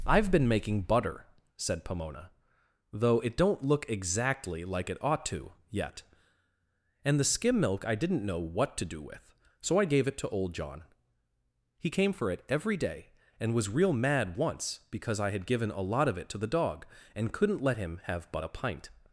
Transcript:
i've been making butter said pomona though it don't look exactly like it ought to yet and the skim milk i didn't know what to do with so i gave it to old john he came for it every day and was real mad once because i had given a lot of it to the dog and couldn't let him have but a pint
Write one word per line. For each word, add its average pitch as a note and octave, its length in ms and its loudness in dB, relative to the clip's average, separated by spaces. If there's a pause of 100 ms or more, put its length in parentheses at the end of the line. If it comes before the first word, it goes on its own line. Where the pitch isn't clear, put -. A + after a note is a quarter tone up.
i've G3 260 6
been D3+ 160 6
making G#2 340 2
butter G#2 460 0 (300)
said E2+ 280 -4
pomona E2 460 -8 (600)
though A#2 280 4
it A#2+ 180 -2
don't F3+ 260 4
look C#3+ 240 2
exactly F#2 800 -2
like F#2 240 -2
it F2+ 100 -4
ought D3 280 -2
to D2 240 -6 (180)
yet D#2+ 320 -6 (1040)
and C#3+ 140 4
the C3+ 40 2
skim A#3+ 360 2
milk G2 260 2
i A2+ 80 0
didn't C3+ 320 0
know F2+ 140 -2
what F2 380 -2
to - 80 -2
do D#2+ 140 -8
with - 360 -16 (260)
so E3 160 2
i G#3 80 4
gave C#3+ 220 4
it C3+ 100 -6
to - 120 -6
old F#2+ 260 -2
john D2+ 300 -8 (920)
he E3 140 -2
came G3 220 2
for G#2 180 -2
it - 180 -4
every F#3+ 280 0
day E2+ 320 -4 (300)
and A2+ 140 0
was A2 160 2
real E3+ 240 4
mad A#2+ 440 0
once C#3 420 -4 (100)
because A2 300 -4
i G2+ 100 0
had G2 160 -4
given A#2 240 0
a G2 120 -4
lot A2+ 260 2
of F#2+ 100 0
it E2+ 120 -10
to G#2 100 -8
the G#2+ 80 -2
dog C3+ 400 -2 (260)
and G#2+ 200 -2
couldn't G#3 280 2
let B2+ 160 2
him F2 280 -6
have F2 260 -6
but D#2 120 -4
a D#2+ 80 -6
pint - 420 -8 (220)